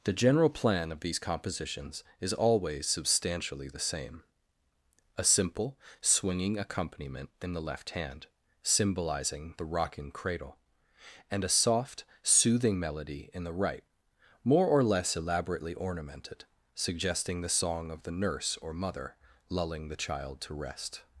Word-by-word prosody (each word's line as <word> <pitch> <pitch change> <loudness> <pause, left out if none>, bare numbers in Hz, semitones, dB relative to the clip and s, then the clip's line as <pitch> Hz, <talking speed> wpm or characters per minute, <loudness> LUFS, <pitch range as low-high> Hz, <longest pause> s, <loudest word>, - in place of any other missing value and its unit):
The 100 - 0
general 130 - +6
plan 90 - 0
of 80 -1 -11
these 85 -1 -2
compositions - - -6 0.2
is 95 - -2
always 110 -11 +2
substantially 70 -6 +1
the - - -3
same: - - -6 0.9
a - - -4
simple, 105 +8 +4 0.2
swinging 95 +2 +4
accompaniment 75 -9 -7
in 90 -1 -7
the 85 - -5
left 80 - -8
hand, - - -7 0.4
symbolizing 90 -5 +1
the 85 - -6
rocking 80 -3 -4
cradle, - - -7 0.7
and 100 -1 -2
a 95 - +5
soft, 120 +3 +3 0.2
soothing 115 -4 +7
melody 75 -3 -7
in 90 0 -9
the 85 -1 -8
right, 100 +3 -2 0.6
more 150 +10 +6
or 145 -5 +5
less 90 -6 +2
elaborately 85 0 -3
ornamented, 80 -7 -9 0.3
suggesting 90 0 -2
the 85 0 +2
song 85 -2 -1
of 80 0 -12
the 85 +1 -8
nurse 100 0 -1
or 80 - -10
mother 90 +2 -7 0.3
lulling 80 -3 -4
the 75 - -6
child 70 -1 -7
to 75 - -8
rest. 75 -3 -8
85 Hz, 140 wpm, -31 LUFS, 80-100 Hz, 0.9 s, soothing